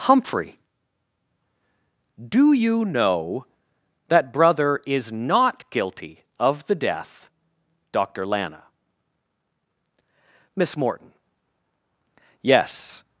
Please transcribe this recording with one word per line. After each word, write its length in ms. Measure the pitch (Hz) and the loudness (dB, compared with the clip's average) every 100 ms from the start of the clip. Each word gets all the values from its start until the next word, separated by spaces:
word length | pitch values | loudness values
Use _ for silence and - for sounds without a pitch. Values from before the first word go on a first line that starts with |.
Humphrey: 520 | - 269 - 98 80 - _ _ _ _ _ _ _ _ _ _ _ _ _ _ _ - | 4 2 2 -6 -6 -14 _ _ _ _ _ _ _ _ _ _ _ _ _ _ _ -20
Do 340 | 117 226 294 | -2 4 4
you 320 | 277 226 226 | 4 2 0
know 600 | 214 131 104 90 80 117 - _ _ _ _ _ _ | 0 2 2 2 -2 -8 -10 _ _ _ _ _ _
that 260 | 165 135 | 0 2
brother 480 | 117 165 156 143 143 - | 2 2 4 0 -2 -2
is 240 | 139 110 | -4 -4
not 580 | 113 123 214 254 - - | -8 -2 0 0 -4 -6
guilty 540 | 120 95 - 87 160 _ _ | -4 -4 -6 -18 -18 _ _
of 260 | 123 147 | -2 -2
the 80 | - | -4
death 560 | 180 117 80 - - _ _ _ _ _ _ _ | -4 -2 -4 -10 -20 _ _ _ _ _ _ _
Doctor 340 | 107 98 - | -4 -2 -6
Lana? 380 | 98 104 87 78 _ _ _ _ _ _ _ _ _ _ _ _ _ _ _ _ _ _ _ | -4 -4 -4 -10 _ _ _ _ _ _ _ _ _ _ _ _ _ _ _ _ _ _ _
Miss 200 | - 180 | -2 -2
Morton: 380 | 151 123 - - _ _ _ _ _ _ _ _ _ _ _ _ _ | 0 -4 -4 -14 _ _ _ _ _ _ _ _ _ _ _ _ _
Yes. 600 | 123 127 - - - - _ _ | 4 4 4 -8 -12 -16 _ _